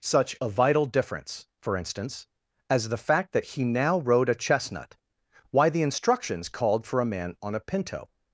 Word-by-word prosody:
Such - - +2
a - - -2
vital 135 +8 +4
difference, 125 - -3
for - - -2
instance, - - -7 0.4
as 125 -4 +2
the 120 +1 -3
fact 185 +9 +1
that - - +2
he 135 - -5
now 130 +9 +2
rode 125 -4 +4
a 120 - +4
chestnut, 120 - -1 0.6
why 145 +4 +6
the 165 0 0
instructions 155 - 0
called 110 +6 0
for 125 +2 0
a - - 0
man 90 -6 -5
on 105 0 -6
a 110 - -2
pinto. 190 - -6
125 Hz, 180 wpm, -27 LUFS, 110-155 Hz, 0.6 s, why